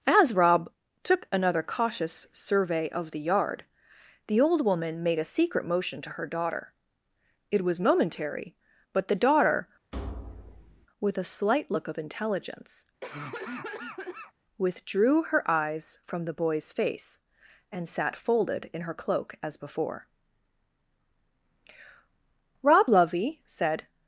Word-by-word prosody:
As 375 - +7
Rob 175 -2 +5 0.3
took 370 0 +2
another 180 -4 +1
cautious 215 -9 0
survey 175 -6 +1
of 170 -2 -6
the 155 - -7
yard, 180 +7 -1 0.6
the 215 +3 +3
old 315 0 +3
woman 165 -4 -1
made 170 -2 +1
a - - 0
secret 330 - +2
motion 175 -5 -2
to - - -10
her - - -7
daughter. 165 0 -5 0.8
It 205 -2 +1
was 175 -1 0
momentary, 300 - 0 0.4
but 190 - 0
the 210 - +2
daughter, 280 +9 +4 1.3
with 200 -1 -2
a 190 - -2
slight 215 - +4
look 160 - -3
of 160 - -8
intelligence, 180 +5 -6 1.7
withdrew 210 - +2
her 310 -2 0
eyes 155 -1 -1
from 175 -2 -7
the 165 - -5
boy's 155 -1 0
face, - - -1 0.5
and 180 -4 -8
sat - - 0
folded 230 -5 -1
in 165 +1 -7
her 165 -1 -7
cloak - - -4
as - - -3
before. - - -7 2.5
"Rob, 300 - +7
lovey!" 190 - +3
said 160 -3 -1
180 Hz, 120 wpm, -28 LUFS, 165-225 Hz, 2.5 s, As